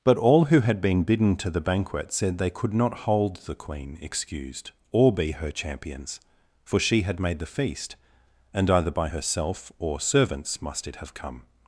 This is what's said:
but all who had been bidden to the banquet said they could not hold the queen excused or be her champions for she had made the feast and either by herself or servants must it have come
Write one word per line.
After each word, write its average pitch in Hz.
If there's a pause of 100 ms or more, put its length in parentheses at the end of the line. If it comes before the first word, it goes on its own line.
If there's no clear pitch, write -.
but 123
all 147
who 147
had 110
been 92
bidden 110
to 95
the 82
banquet 92
said 92
they 92
could -
not 117
hold 104
the -
queen 71
excused - (200)
or 123
be 82
her 76
champions 69 (440)
for -
she 113
had 90
made 87
the 82
feast - (580)
and 95
either 87
by 80
herself 82
or 78
servants -
must 73
it 71
have -
come 64 (240)